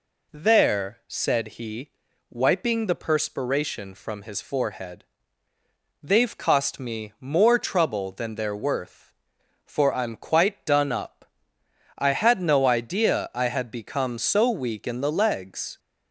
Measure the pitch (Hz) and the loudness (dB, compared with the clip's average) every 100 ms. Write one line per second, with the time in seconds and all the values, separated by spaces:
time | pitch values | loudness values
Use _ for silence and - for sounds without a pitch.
0 | _ _ _ 151 180 220 143 101 98 113 | _ _ _ 0 4 6 6 2 -2 -10
1 | _ - - 120 107 - 113 110 147 _ | _ -6 0 0 -2 -8 -8 -6 -10 _
2 | _ _ _ 120 131 180 233 226 214 175 | _ _ _ 0 2 2 0 -2 -2 -2
3 | - 156 - - 127 139 147 - 98 95 | 0 0 0 -6 -2 -2 -2 -6 -10 -10
4 | - 104 104 101 - 139 117 - 92 90 | -8 -8 -8 -12 -6 -2 -2 -4 -10 -12
5 | _ _ _ _ _ _ _ _ _ _ | _ _ _ _ _ _ _ _ _ _
6 | 143 208 240 - - 143 - - 123 113 | 0 2 2 -2 2 2 2 -6 -6 -6
7 | 107 _ 131 156 220 240 - 185 156 107 | -8 _ -2 2 4 4 0 0 0 0
8 | 95 92 117 110 107 104 131 120 90 _ | -4 -6 -6 -4 -4 -2 -2 -2 -6 _
9 | _ _ _ _ _ _ _ - 139 123 | _ _ _ _ _ _ _ 0 2 2
10 | 120 113 - 160 196 - - 143 143 113 | -4 -6 0 2 2 -2 0 2 2 -2
11 | 92 _ _ _ _ _ _ _ _ - | -6 _ _ _ _ _ _ _ _ -2
12 | 139 135 220 220 175 143 131 120 120 190 | 0 4 2 4 2 4 4 2 0 0
13 | 220 120 95 120 123 127 123 120 110 143 | 2 0 -2 -2 -2 -2 -6 -8 -6 -4
14 | 131 117 - 202 247 190 127 107 127 120 | -2 -2 0 2 2 0 -2 -4 -4 -2
15 | 143 165 214 117 95 - - - _ _ | -2 2 0 0 -6 -10 -12 -12 _ _
16 | _ | _